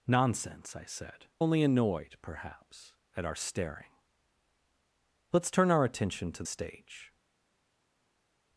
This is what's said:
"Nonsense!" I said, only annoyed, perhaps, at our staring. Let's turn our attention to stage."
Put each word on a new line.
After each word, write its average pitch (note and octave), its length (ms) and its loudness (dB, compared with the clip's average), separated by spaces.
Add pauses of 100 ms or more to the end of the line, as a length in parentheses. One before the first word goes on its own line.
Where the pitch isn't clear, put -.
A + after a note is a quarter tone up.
"Nonsense!" A#2+ 680 0
I D#2 100 -14
said, - 420 -16 (100)
only D#3+ 240 2
annoyed, A#2 600 2
perhaps, - 720 -14 (200)
at F2+ 100 -4
our D#2+ 100 -4
staring. - 560 -8 (1400)
Let's F3 200 2
turn F#3 180 4
our D#3 140 6
attention F#2 500 -2
to - 120 -10
stage." - 680 -12 (1400)